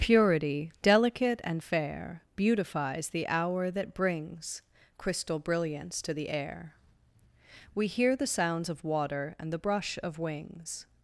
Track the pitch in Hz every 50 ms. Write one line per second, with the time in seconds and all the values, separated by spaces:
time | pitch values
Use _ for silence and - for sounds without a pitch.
0 | - - 233 220 214 196 170 156 151 147 143 147 151 165 - _ - 196 202 220
1 | 233 240 233 - 254 247 240 226 - - 165 165 - - 175 165 151 143 151 160
2 | 170 - 170 165 _ _ _ - 196 220 233 202 175 - - 156 143 135 139 165
3 | 151 - - 170 - - - 165 170 180 180 185 185 185 180 196 - - - -
4 | 190 185 170 160 151 175 170 165 - - - - _ _ _ _ - _ _ -
5 | - 190 175 - - - 165 156 151 - 170 170 170 160 147 143 151 175 - -
6 | - - 156 151 151 - - 147 139 - - - 170 151 - _ _ _ _ _
7 | _ _ _ _ _ _ _ _ _ - - - - - - 202 214 196 - -
8 | 247 247 262 262 277 - - - 175 170 165 165 170 175 160 - - 156 156 151
9 | 147 143 143 143 139 151 - - 160 160 165 165 - 202 202 208 180 - - -
10 | - 175 151 160 165 160 151 147 160 - - 170 165 - - - - _ _ _